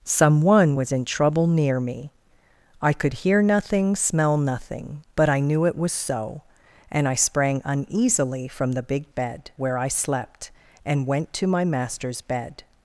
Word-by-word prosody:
Some 150 -1 +5
one 180 -5 +6
was 130 -1 -2
in 130 -1 -1
trouble 150 +6 +1
near 150 -6 +2
me. 125 +4 -7 0.7
I 150 0 +3
could 145 -2 -2
hear 195 +10 +2
nothing, 205 -1 +2
smell 155 -5 +2
nothing, 145 +2 -5
but 155 0 +4
I 140 -2 +3
knew 155 +4 +1
it 170 - 0
was 170 +1 -1
so, 110 +8 -4 0.5
and 145 -2 0
I 130 - 0
sprang 135 +1 +2
uneasily 140 - 0
from 130 -1 -4
the 130 0 -3
big 140 +4 -5
bed 125 -4 -7
where 130 -1 -3
I 130 +2 -2
slept, - - -3 0.3
and 140 -2 -1
went 140 +3 -3
to 190 - -2
my 180 -1 +1
master's 125 -5 -4
bed. 125 -2 -7
145 Hz, 170 wpm, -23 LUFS, 130-160 Hz, 0.7 s, one